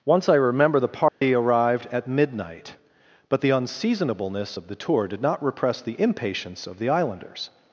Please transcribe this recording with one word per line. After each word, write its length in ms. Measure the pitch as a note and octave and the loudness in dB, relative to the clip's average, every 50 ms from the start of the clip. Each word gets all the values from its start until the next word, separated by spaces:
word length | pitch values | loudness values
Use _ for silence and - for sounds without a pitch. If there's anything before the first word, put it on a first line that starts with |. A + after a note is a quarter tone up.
| _ | _
Once 220 | C#3 D#3+ F#3 F3 | 4 4 4 6
I 80 | - E3 | 4 4
remember 440 | C#3+ C3+ B2 B2 C3+ D3 D#3 D3 C#3 | 4 4 2 4 4 4 4 4 2
the 80 | B2 | 2
party 460 | A#2 - - E3 D3+ _ _ C#3 C3 B2+ | 0 0 2 2 2 _ _ 2 2 2
arrived 540 | A#2+ A#2 A#2+ A#2+ A#2 A#2+ A#2+ A#2+ B2 A#2+ - | 4 4 4 4 4 4 2 0 -2 -4 -6
at 160 | B2 B2 B2 | -6 -6 -4
midnight; 680 | B2+ C3 C#3 D3 C#3+ B2+ G#2+ F#2 E2 E2 F2+ - - - _ _ _ _ _ _ _ _ _ _ _ | -2 0 0 0 0 0 -8 -8 -10 -12 -16 -18 -20 -20 _ _ _ _ _ _ _ _ _ _ _
but 120 | C3+ B2+ | -2 0
the 100 | - C3+ | 2 2
unseasonableness 1040 | C3+ C3 B2 B2 - - - A3+ A#3+ G3 F3+ B2+ G#2+ F2+ G2+ F#2+ G2 G2+ G2+ - - | 2 2 0 -4 -6 -4 -2 -2 0 0 -2 -4 -2 -4 -6 -6 -6 -6 -8 -8 -10
of 140 | G2 E2+ F2 | -14 -12 -12
the 60 | G#2 | -14
tour 340 | - - - D#3+ A#2+ G2+ F#2 | -10 -2 0 0 0 0 -2
did 120 | G2+ G2+ | -4 -2
not 220 | B2+ D3 F3 - D3 | -2 -2 -2 -2 -4
repress 380 | C3+ - - - B2+ A#2 - | -4 -2 0 -2 -2 -2 -2
the 180 | - A#2 A2+ - | -6 -8 -2 0
impatience 680 | G3+ A#3+ G#3 - A#2+ G2+ F#2 - - F2+ F2+ - - | 0 0 0 -2 -4 -4 -4 -6 -8 -10 -12 -12 -14
of 120 | F#2 F#2 F#2 | -14 -10 -6
the 100 | A2+ B2 | -2 -2
islanders. 600 | D3 F3 F3 B2+ F#2+ F2 - - - - - - _ _ _ _ | 0 0 0 -2 -6 -10 -14 -18 -14 -14 -16 -16 _ _ _ _